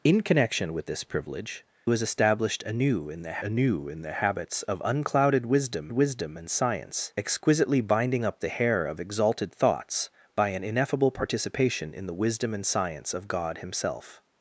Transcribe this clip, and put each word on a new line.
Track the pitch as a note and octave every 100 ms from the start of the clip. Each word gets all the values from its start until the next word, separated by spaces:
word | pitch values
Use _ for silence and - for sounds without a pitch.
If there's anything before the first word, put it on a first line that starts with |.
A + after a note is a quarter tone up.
In | D3+ G#3
connection | G#3 D#3+ A#2 - F2
with | D#2+ D2+
this | D2+
privilege | - D#2 D2 C#2 G#2+ - _ _
Was | - A#2
established | A2+ - G#2+ G#2+ A2 -
anew | - A2+ C#3 G2+ D2+
in | E2
the | E2 -
anew | G2+ A2+ C3 E2+ C#2+
in | D#2+
the | D#2 C#2+
habits | G#2 G2 E2 -
of | - F#2 -
unclouded | C#3 D3 C#3 C#3 C3+
wisdom | A#2+ C#3 C3 G2 D2+
wisdom | A#2 C#3+ B2 D#2 D#2
and | E2
science, | - B2+ G2+ G1+ - - -
exquisitely | - - - D#3 C3 C#3
binding | G#2 G#2+ B2 B2
up | A2 -
the | D#2+
hair | - A#2+ G#2 D2
of | E2
exalted | F#2 G#2 G#2+ - G2
thoughts | - B2+ C#2+ - - - _ _ -
by | G#2
an | F#2
ineffable | G2 A#2 C3+ C#3 C3+
participation | - C3 A2+ G2 - B2+ - D#2
in | D#2+ F#2
the |
wisdom | F2 A2 A2 A#2
and | G#2
science | G2 G#2+ F2+ D2+ - F#2
of | G2+
God | F2+ E2 E2
himself. | F#2 - F2+ A#1+ - - _ _